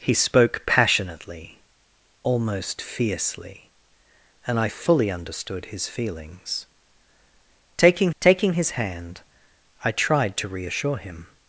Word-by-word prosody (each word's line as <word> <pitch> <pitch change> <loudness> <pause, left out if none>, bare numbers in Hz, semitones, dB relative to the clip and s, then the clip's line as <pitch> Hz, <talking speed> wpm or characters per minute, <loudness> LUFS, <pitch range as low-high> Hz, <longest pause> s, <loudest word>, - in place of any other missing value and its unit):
He - - +1
spoke - - +4
passionately, 90 -5 +1 0.6
almost 115 -7 -2
fiercely, - - -4 0.8
and 120 -2 -1
I 110 -1 +1
fully 120 -7 +1
understood 85 -2 -8
his - - -6
feelings. 90 -6 -7 1.1
Taking 175 0 +5
taking 185 0 +5
his 170 -2 +1
hand, 90 -7 -7 0.6
I - - +1
tried 100 -1 +1
to 105 - -1
reassure 95 +10 -4
him. 85 -6 -14
105 Hz, 105 wpm, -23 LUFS, 90-145 Hz, 1.1 s, Taking